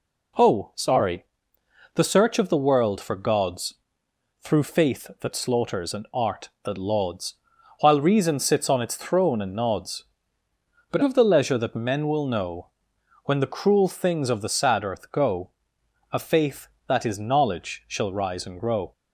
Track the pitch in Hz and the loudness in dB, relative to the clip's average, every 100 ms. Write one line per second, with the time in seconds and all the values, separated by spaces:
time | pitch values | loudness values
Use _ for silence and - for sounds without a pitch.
0 | _ _ _ - 240 113 - - - - | _ _ _ 2 4 4 -4 -6 0 2
1 | 95 87 _ _ _ _ _ _ - - | 2 -2 _ _ _ _ _ _ -6 -2
2 | 160 185 226 - 185 156 139 131 113 95 | 4 4 4 2 0 0 4 4 2 -2
3 | - 101 107 107 92 90 - - _ _ | -6 -6 0 0 0 -4 -12 -12 _ _
4 | _ _ _ _ - 156 139 - 151 - | _ _ _ _ 0 0 2 2 2 0
5 | - - - - - 120 113 98 85 104 | -10 -10 -8 -6 -2 -2 -2 -6 -6 -10
6 | - 127 113 - - _ - 95 95 107 | -8 -4 -4 -6 -16 _ -8 -6 -2 -2
7 | 92 87 - _ _ _ _ _ 151 147 | -2 -6 -12 _ _ _ _ _ 4 4
8 | 151 220 170 139 - 143 - 131 117 - | 4 4 2 -2 0 0 2 0 0 -8
9 | - 175 185 113 98 98 117 101 87 - | -2 2 2 0 -4 -2 -2 -2 -4 -16
10 | _ _ _ _ _ _ _ _ _ 170 | _ _ _ _ _ _ _ _ _ -2
11 | 277 262 220 165 127 127 110 113 120 143 | 2 4 6 4 4 0 -2 -4 -2 -2
12 | 151 151 143 113 90 85 - _ _ _ | -2 -2 -2 -2 -4 -8 -14 _ _ _
13 | _ _ - 143 135 - 202 202 185 - | _ _ -4 -2 -2 0 2 4 2 0
14 | 180 170 127 117 98 - 135 120 104 92 | -2 0 -2 -2 -2 0 2 0 -2 -8
15 | - - 135 90 92 _ _ _ _ _ | -6 0 0 0 -6 _ _ _ _ _
16 | _ 123 - 165 147 - - _ - 127 | _ -8 0 0 0 -6 -20 _ -4 -2
17 | 117 101 107 143 127 85 - - _ - | -2 -6 0 2 2 -2 -10 -16 _ -6
18 | 107 98 95 90 92 90 117 113 87 _ | -4 -4 -4 -6 -10 -8 -2 -2 -4 _
19 | _ | _